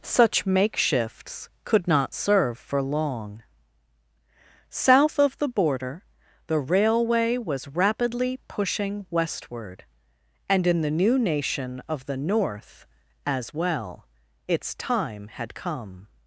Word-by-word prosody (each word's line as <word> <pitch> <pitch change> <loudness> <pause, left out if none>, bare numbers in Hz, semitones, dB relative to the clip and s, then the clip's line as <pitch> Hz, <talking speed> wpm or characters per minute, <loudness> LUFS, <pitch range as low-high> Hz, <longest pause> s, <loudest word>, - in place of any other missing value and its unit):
Such 235 -4 +4
makeshifts 190 - 0
could 205 -5 +2
not 145 -5 +2
serve 185 - +2
for 140 0 -2
long. 130 -7 -4 1.3
South 280 +4 +5
of 285 -2 +4
the 295 - 0
border 150 - -1 0.5
the 160 - +2
railway 230 - +2
was 145 - -5
rapidly 240 - 0
pushing 205 0 -3
westward, 120 - -4 0.6
and 190 -2 +3
in 170 -2 +3
the 150 - 0
new 190 - +3
nation 145 - -1
of 150 -5 -5
the 140 - -4
north, 155 - -3 0.4
as 135 -3 -3
well, 170 0 -3 0.4
its - - -1
time 105 -1 -3
had 115 +1 -9
come. 100 -4 -8
165 Hz, 115 wpm, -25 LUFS, 130-215 Hz, 1.3 s, South